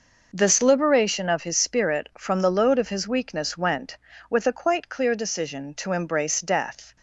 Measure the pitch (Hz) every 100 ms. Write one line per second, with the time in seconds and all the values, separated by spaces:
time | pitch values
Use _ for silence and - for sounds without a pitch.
0 | _ _ _ 180 202 - 247 269 302 269
1 | 214 - 180 165 170 165 - 247 185 147
2 | - - - 190 185 185 233 262 220 196
3 | 202 254 247 160 151 - 180 139 - -
4 | _ - - 233 254 247 339 349 - -
5 | 247 226 220 - 151 139 143 147 190 175
6 | 165 156 151 - 170 175 120 - - _